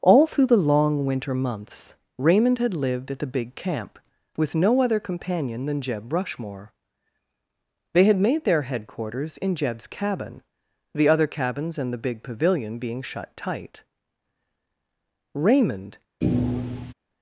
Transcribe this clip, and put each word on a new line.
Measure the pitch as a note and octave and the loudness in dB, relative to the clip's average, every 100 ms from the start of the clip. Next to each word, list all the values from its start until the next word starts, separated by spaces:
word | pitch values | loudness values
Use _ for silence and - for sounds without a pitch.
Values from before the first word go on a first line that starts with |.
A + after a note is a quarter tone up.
All | - A#3 | 8 8
through | D#4+ - C4 | 8 2 4
the | A3+ | 4
long | D3 D3 D3+ D3 | 6 4 4 2
winter | C3+ C3 C3+ | 0 -2 -2
months | C3 C3 G#2+ G#2 - - - _ - | -2 0 -4 -8 -14 -16 -20 _ 0
Raymond | C#3+ F#3+ A#3+ B3 | 4 4 4 2
had | A#3+ | -2
lived | E3+ C3+ B2+ C3 | -2 -2 -4 -6
at | C3+ | -6
the | C3+ | -4
big | B2+ A#2+ | -4 -4
camp | - F3+ C#3 G2+ - _ _ _ - | -6 -4 -4 -6 -14 _ _ _ -4
with | D#3 | -2
no | D#3+ F#3+ B3+ | 2 2 4
other | B3 G#3+ | 2 0
companion | - F3 - F3 C3 A2+ C#3 | -2 -8 -4 -4 -4 -4 -4
than | D3 | -4
Jeb | B2+ G#2+ A#2 | -4 -6 -4
Rushmore. | E3 F#3+ - G#2+ G2 G#2 _ _ _ _ _ _ _ _ _ _ _ _ | -4 -4 -10 -10 -12 -16 _ _ _ _ _ _ _ _ _ _ _ _
They | F3 | 4
had | G3 G3 | 6 4
made | G#3 D#4 A3+ | 2 2 2
their | D#3+ | 0
headquarters | C3 B2+ G#2+ - A2 A#2+ D#3 - | 0 -6 -6 -8 -6 -6 -8 -4
in | F#3+ F3 | -4 -2
Jeb's | C3+ A#2 - | -2 -4 -12
cabin, | - G3+ F3+ - - _ _ _ _ _ | -6 -4 -4 -8 -12 _ _ _ _ _
the | C#3+ D3+ | 2 4
other | D#3 D3+ | 4 2
cabins | - B2+ B2 E3 D3+ | 0 -4 -4 -6 -4
and | B2+ | -4
the | A#2+ | -4
big | B2+ A2+ | -4 -6
pavilion | - A2+ E3 E3+ G#2+ A#2 | -10 -2 0 0 -4 -6
being | A#2+ B2 | -6 -8
shut | C3 - - - | -8 -10 -12 -10
tight. | - C3 F2+ - _ _ _ _ _ _ _ _ _ _ _ _ _ _ _ | -8 -8 -10 -20 _ _ _ _ _ _ _ _ _ _ _ _ _ _ _
Raymond | C#3+ E3+ C#4 F#3+ G2 G2 - _ _ - B2 B2 A#2+ - A#2+ A#2+ - _ _ | 0 2 4 2 -2 -10 -18 _ _ 0 0 0 -2 -6 -10 -12 -16 _ _